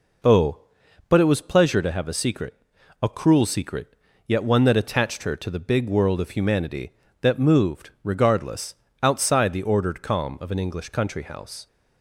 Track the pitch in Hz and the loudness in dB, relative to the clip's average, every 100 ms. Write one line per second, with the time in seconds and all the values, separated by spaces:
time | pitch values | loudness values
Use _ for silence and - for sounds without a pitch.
0 | _ _ 123 104 76 - _ _ _ _ | _ _ 4 6 4 -4 _ _ _ _
1 | _ 170 160 143 - 180 170 107 87 90 | _ 4 4 2 2 2 4 2 -2 -4
2 | 80 80 127 - 65 _ _ _ _ _ | -6 -4 -4 -6 -12 _ _ _ _ _
3 | 110 - 160 156 117 - - 69 - _ | -6 0 4 4 2 -2 -6 -10 -10 _
4 | _ _ - 110 113 120 127 110 - 135 | _ _ -4 -2 2 4 4 4 0 -2
5 | 113 - 95 73 - 85 87 123 120 101 | -2 -4 -8 -6 -8 -8 -2 -2 0 0
6 | 98 90 87 - 98 101 80 69 62 _ | 2 0 -4 -4 -2 -2 -4 -8 -12 _
7 | _ _ 123 123 139 156 95 73 - _ | _ _ -2 2 4 4 2 -4 -16 _
8 | 104 95 117 104 69 - - - _ _ | -8 0 2 2 -4 -12 -14 -16 _ _
9 | 131 135 - 135 104 90 104 104 90 80 | -2 0 0 0 0 -2 -2 0 -2 -8
10 | - 92 71 69 90 95 92 85 - - | -4 -4 -4 -10 -6 -4 -4 -8 -8 -6
11 | 101 78 - 50 50 - - _ _ _ | -6 -6 -12 -16 -16 -18 -20 _ _ _